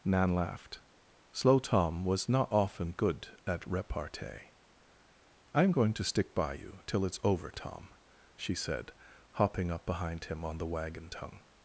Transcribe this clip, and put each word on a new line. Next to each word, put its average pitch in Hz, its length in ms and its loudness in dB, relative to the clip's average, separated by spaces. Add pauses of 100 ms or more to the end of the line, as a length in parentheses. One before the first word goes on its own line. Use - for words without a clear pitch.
Nan 92 300 4
laughed. 90 480 -4 (500)
Slow 131 280 6
Tom 90 460 2
was 95 220 0
not 131 240 2
often 98 400 2
good - 540 -2
at 87 200 -2
repartee. - 840 -6 (1000)
"I'm 175 180 6
going 113 240 4
to 98 100 -4
stick - 300 0
by 76 200 0
you - 320 -14
till 98 180 0
it's 92 200 -2
over, 95 260 2
Tom," - 440 -12 (420)
she - 180 -4
said, 67 380 -4 (400)
hopping 92 400 0
up 85 140 -6
behind 85 400 -4
him 82 180 -6
on 80 140 -6
the 82 80 -4
wagon 80 440 -6
tongue. - 380 -12 (180)